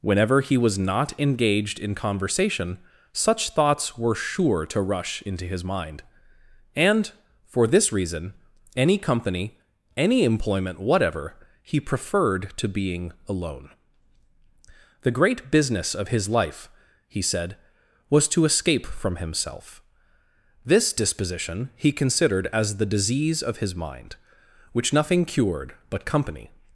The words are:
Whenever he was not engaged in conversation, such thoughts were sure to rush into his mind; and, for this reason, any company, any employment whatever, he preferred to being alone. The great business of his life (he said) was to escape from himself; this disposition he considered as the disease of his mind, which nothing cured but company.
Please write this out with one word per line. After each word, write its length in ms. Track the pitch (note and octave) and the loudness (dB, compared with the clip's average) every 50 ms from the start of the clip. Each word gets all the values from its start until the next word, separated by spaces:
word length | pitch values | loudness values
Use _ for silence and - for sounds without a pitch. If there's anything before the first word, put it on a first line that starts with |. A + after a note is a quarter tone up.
Whenever 400 | - G#2+ G2 G2+ G#2+ A2 C3 C#3 | 2 4 4 4 6 6 4 2
he 160 | C3+ - C#3 | 4 4 2
was 220 | B2 A#2+ A2+ G2 G2 | 4 4 4 2 2
not 380 | F#2+ F#2 F#2+ A#2 D3 - - - | 0 0 2 0 0 -2 -2 0
engaged 600 | C#3+ C#3+ C3 A2+ A#2+ G#2+ G2+ G#2 G#2+ G#2 - - | 0 0 2 2 2 4 4 2 0 -2 -6 -6
in 140 | - G#2 G2+ | -4 -4 -4
conversation, 840 | - - G#2 G2+ G2 G2 G2 - - F#3 G#3 - - F#2 F2 F2+ - - - _ _ _ _ _ | -2 -2 -2 -2 -2 -2 -2 0 0 0 0 0 -4 -4 -6 -6 -10 -14 -20 _ _ _ _ _
such 380 | - - A3 A3+ - - - | 0 2 2 2 2 -2 -2
thoughts 460 | - - D3 D3 D3 - - - - | 0 2 4 4 2 0 -2 -8 -6
were 180 | A#2 A2+ A#2 G#2+ | -2 0 0 0
sure 500 | - - - - - F#3 D3 G2+ D#2+ D#2+ | 0 -4 -6 -2 0 2 2 2 0 -2
to 160 | - - G#2+ | -2 -2 -2
rush 400 | G2 F#2 G2+ F2+ F2 - - - - | 0 0 -2 -4 -4 -8 -10 -8 -6
into 220 | G2+ F#2+ E2+ F#2 | -8 -6 -6 -6
his 180 | F2 F#2 F2+ F2 | -6 -6 -6 -4
mind; 380 | F#2 G2 F#2+ E2 D#2 D2+ D2 - - _ _ _ - - - - - - - - _ _ | -4 -6 -6 -6 -8 -12 -16 -18 -20 _ _ _ -20 -20 -20 -20 -20 -20 -20 -20 _ _
and, 360 | C#3+ D#3+ G3 G#3+ A3 G#3 - - _ _ _ _ _ _ | 2 2 4 4 2 0 -4 -10 _ _ _ _ _ _
for 220 | _ - B2 A#2 | _ 2 2 4
this 240 | A2+ D3 G#3 A3 - | 6 6 4 4 4
reason, 420 | A2+ G2 F2+ D#2+ E2+ D#2 E2+ G2 - - - _ _ _ _ - - | 0 0 -2 -2 -4 -6 -8 -10 -12 -16 -20 _ _ _ _ -8 -2
any 220 | B2+ C3 E3+ G3+ | 2 4 4 4
company, 600 | G3 - - B2+ A#2 - G2+ F#2 F2+ F#2+ G#2 - _ _ _ _ _ _ _ _ | 2 2 0 0 0 0 -2 -4 -4 -4 -6 -10 _ _ _ _ _ _ _ _
any 280 | A#2 D3 G3+ B3+ C4 F3 | 0 2 2 4 4 4
employment 560 | A#2+ A2+ G#2+ - A2 G2 F#2+ F#2+ F#2 F2 - | 4 2 2 0 0 0 0 -2 -4 -6 -4
whatever, 560 | F#2+ A#2 E3 F#3 B2 E2 D#2+ D#2+ C#2+ - - - - _ _ _ | 0 0 2 2 2 0 -2 -4 -10 -10 -14 -16 -20 _ _ _
he 260 | _ - - D3 - | _ -2 -2 -2 0
preferred 640 | - C#3+ B2 - - - G3+ E3+ A2+ F#2+ F#2 G2 F#2+ - | -2 -4 -4 -4 -2 0 2 2 2 2 0 -4 -8 -6
to 200 | - - G2+ F#2+ | -6 -6 -4 -2
being 340 | G#2 G2 F#2 F2 F2 F2 E2+ - _ - | -2 -4 -4 -4 -6 -8 -10 -12 _ -8
alone. 420 | - G2 F#2 F2+ D#2+ C#2+ C2 C2+ C#2 - _ _ _ _ _ _ _ _ _ _ _ _ _ _ _ _ _ _ - - - - _ _ _ | -6 -6 -6 -4 -8 -10 -12 -16 -20 -20 _ _ _ _ _ _ _ _ _ _ _ _ _ _ _ _ _ _ -20 -20 -20 -20 _ _ _
The 160 | - B2+ A#2+ | -2 -2 2
great 340 | B2 E3 G#3+ B3+ - - - | 4 2 2 2 -2 -2 2
business 420 | - D#3 D3 C3 A2+ F#2 - - - | 2 2 4 2 0 -2 -2 -4 -4
of 140 | G2 G2+ | -6 -4
his 200 | - B2 A2+ F#2+ | -2 -2 -2 0
life 420 | G2+ A2+ A#2 F#2 D2+ - - - - - _ _ _ _ _ _ | 0 0 0 0 0 -4 -14 -20 -20 -20 _ _ _ _ _ _
(he 140 | _ - G#2 | _ -6 -4
said) 340 | F#2 - - F2+ E2+ F2 G2 - _ _ _ _ _ _ _ _ _ _ | -2 -2 -2 -2 -4 -6 -10 -14 _ _ _ _ _ _ _ _ _ _
was 180 | C#3 D3 D3 - | 2 4 4 4
to 160 | - E3+ D#3+ | 2 2 4
escape 420 | D3+ - - - F3 D#3 A#2 - | 4 2 2 2 2 0 0 -2
from 300 | - - - - G2 F2 | -6 -10 -4 -4 -4 -4
himself; 640 | E2+ F2 D#2+ D#2+ - - - - - - - - - _ _ _ _ _ _ _ _ _ _ _ _ _ _ _ _ _ | -4 -6 -6 -4 -4 -6 -6 -8 -14 -18 -20 -20 -20 _ _ _ _ _ _ _ _ _ _ _ _ _ _ _ _ _
this 280 | A#2 E3+ A3+ A#3+ - - | 4 4 4 4 2 0
disposition 760 | - G#2+ - - - G2+ F2 F2+ E2+ - - E2 G2 B2+ C#3 - | 0 -2 -2 0 -2 -4 -4 -4 -6 -8 -8 -6 -6 -8 -8 -8
he 160 | - - D3 | 0 0 0
considered 560 | C#3+ - C#3 C3 - - F3 C3+ G2 F#2+ F#2+ | 2 2 0 0 2 2 2 2 2 0 -2
as 300 | - - A2 G#2+ G#2 G#2+ | 0 0 0 0 0 0
the 140 | G2 A2 F#2+ | -2 -2 0
disease 520 | G#2+ G#2 G2+ A2 B2 C#3 D3+ D#3+ D#3+ D#3 - | 0 0 0 0 0 0 0 -2 -2 -2 -4
of 140 | - A2+ | -6 -4
his 180 | - - G2 F2 | -4 -6 -6 -4
mind, 400 | F2 E2 D2 C2 B1 A#1 - - - _ _ _ _ _ _ _ - - - | -6 -8 -8 -10 -14 -16 -18 -20 -20 _ _ _ _ _ _ _ -20 -20 -4
which 220 | - A#2 - - - | -4 -2 -2 2 2
nothing 320 | D3+ D3+ - F3+ F3+ F3 | 2 2 2 2 0 0
cured 500 | - - C#3+ A#2 G2 E2 C#2 B1+ C2+ - _ _ _ | 0 0 0 2 2 0 -4 -8 -12 -16 _ _ _
but 140 | G#2 G2 - | -8 -6 -4
company. 440 | - - D3 C#3 - D#2+ B1+ A1 - - - _ _ - | -2 -2 0 0 -2 -8 -12 -16 -20 -20 -20 _ _ -20